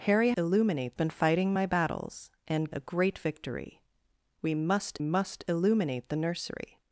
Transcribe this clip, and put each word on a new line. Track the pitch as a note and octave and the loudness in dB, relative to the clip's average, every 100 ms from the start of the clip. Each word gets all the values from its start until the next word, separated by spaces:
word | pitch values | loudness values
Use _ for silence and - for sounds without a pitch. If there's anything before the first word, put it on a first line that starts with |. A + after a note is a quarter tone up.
"Harry | - G#3 A#3+ A#3 | 4 4 4 2
illuminate | E3+ G3 A3+ D3+ B2+ | 2 4 4 2 -2
been | - D#3+ | -2 -2
fighting | - D#3+ E3+ F#3+ | 2 2 4 2
my | G3 F#3+ | 0 0
battles, | F3 D#3+ - G1+ - - _ - | 0 0 -2 -8 -12 -20 _ -4
and | D#3 D#3 | -2 -2
a | - | -6
great | - F3 F#3+ - | -4 0 0 0
victory! | D#3+ D3+ - A2+ - - _ _ _ _ _ _ | -6 -6 -8 -8 -10 -18 _ _ _ _ _ _
we | D#3+ | -2
must | D#3 D#3+ G3+ - - | 0 2 0 -2 -6
must | D3+ F3+ F#3+ - - | -2 0 -2 -8 -4
illuminate | E3+ F#3+ A3+ D#3 B2+ - | 0 2 2 0 -4 -4
the | D3+ | -2
nursery!" | E3 E3+ - - - _ _ | -2 -4 -8 -10 -12 _ _